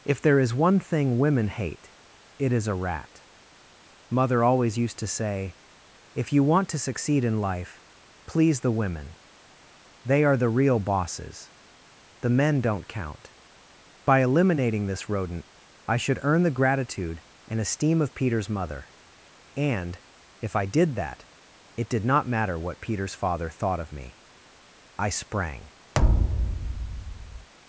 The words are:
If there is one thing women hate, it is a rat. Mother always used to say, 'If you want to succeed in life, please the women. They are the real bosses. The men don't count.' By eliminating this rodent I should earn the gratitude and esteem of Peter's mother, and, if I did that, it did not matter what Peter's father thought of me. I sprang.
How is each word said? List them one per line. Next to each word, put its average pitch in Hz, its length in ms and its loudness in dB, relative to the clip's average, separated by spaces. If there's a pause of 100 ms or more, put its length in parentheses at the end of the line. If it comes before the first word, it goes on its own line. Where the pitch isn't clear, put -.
If 139 160 -2
there 143 200 6
is 123 140 2
one 175 260 4
thing 139 400 0
women 135 280 4
hate, - 440 -6 (460)
it 131 160 0
is 110 140 0
a 104 60 -2
rat. 90 500 -6 (880)
Mother 123 320 2
always 120 360 4
used 117 220 -2
to 107 80 -6
say, 98 500 -6 (580)
'If - 160 -4
you 143 100 4
want 170 280 2
to 156 80 -4
succeed 135 480 -2
in 110 160 0
life, 90 400 -6 (440)
please 160 360 2
the 127 100 2
women. 85 460 -4 (880)
They 143 180 4
are 139 140 4
the 117 120 2
real 127 300 4
bosses. 92 720 -4 (720)
The 120 80 0
men 139 320 4
don't 104 260 -2
count.' 78 460 -10 (720)
By 135 180 6
eliminating 127 640 2
this 95 240 -6
rodent 90 360 -4 (400)
I 117 120 0
should 127 240 -2
earn 160 220 2
the 143 140 0
gratitude 127 640 -2 (240)
and 113 140 -4
esteem 156 400 0
of 143 140 -2
Peter's 113 340 0
mother, 87 460 -6 (640)
and, 101 440 -2 (400)
if 110 160 -6
I 101 100 0
did 143 300 2
that, 76 300 -6 (500)
it 117 140 -4
did 110 160 0
not 135 220 2
matter 107 300 -2
what 82 240 -6
Peter's 98 340 -4
father 85 340 -2
thought 92 320 -4
of 78 100 -10
me. 67 300 -14 (760)
I 101 120 -2
sprang. 82 640 -6 (2000)